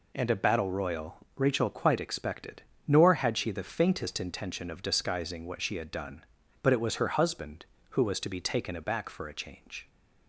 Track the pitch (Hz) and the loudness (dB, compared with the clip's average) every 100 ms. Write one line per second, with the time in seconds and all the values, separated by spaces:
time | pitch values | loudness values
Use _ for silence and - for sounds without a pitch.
0 | _ - 120 104 110 113 98 95 92 82 | _ -4 0 2 4 4 2 0 0 -2
1 | 80 - - - 135 143 113 - 160 120 | -6 -12 -20 0 2 2 0 2 2 2
2 | 80 - 107 - - - - - - 147 | -2 -4 -6 -6 -12 -16 -20 -12 4 8
3 | 175 170 123 110 113 98 92 - 175 180 | 8 6 2 0 -2 -4 -8 2 2 4
4 | 90 - 90 - 95 - 87 82 95 - | -2 -4 -4 -4 -6 -6 -6 -6 -2 -2
5 | - 90 82 85 82 - - 92 80 85 | 0 -2 -4 -6 -8 -6 -6 -6 -6 -8
6 | 71 76 - _ _ _ 135 123 113 - | -8 -12 -20 _ _ _ 2 4 2 0
7 | 107 - 165 - 76 76 - _ _ - | 0 2 0 0 -10 -12 -20 _ _ 0
8 | 110 92 - 92 - 123 - 87 78 110 | 2 0 -4 -6 -2 -2 -4 -6 -4 -4
9 | - - 78 73 - - - - - _ | -6 -12 -12 -10 -12 -16 -16 -16 -16 _
10 | _ _ | _ _